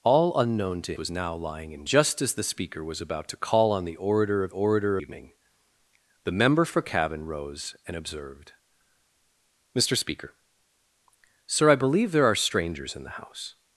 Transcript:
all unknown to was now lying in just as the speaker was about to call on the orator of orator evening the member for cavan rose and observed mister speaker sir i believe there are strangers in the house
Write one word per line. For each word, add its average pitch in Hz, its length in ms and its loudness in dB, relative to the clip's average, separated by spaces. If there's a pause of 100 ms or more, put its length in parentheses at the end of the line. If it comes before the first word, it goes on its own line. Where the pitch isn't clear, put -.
all 156 360 6
unknown 104 440 0
to 90 140 -6
was 82 120 -8
now 87 240 -4
lying 80 380 -8
in 76 140 -14
just 143 340 2
as 131 140 -2
the 104 80 -4
speaker 82 420 -6
was 80 160 -8
about 78 280 -6
to - 80 -12
call 110 340 2
on 95 140 0
the 82 120 -8
orator 101 460 0
of 92 100 -6
orator 101 460 0
evening - 340 -10 (960)
the 87 80 -2
member 135 320 4
for 165 160 0
cavan 78 440 -2
rose 73 520 -10 (100)
and 85 80 -8
observed 73 600 -12 (1200)
mister 127 220 2
speaker - 400 -6 (1120)
sir 151 240 6
i 139 60 8
believe 160 340 2
there 151 140 4
are 107 100 6
strangers 82 600 -2
in 67 80 -12
the - 160 -12
house - 340 -16 (220)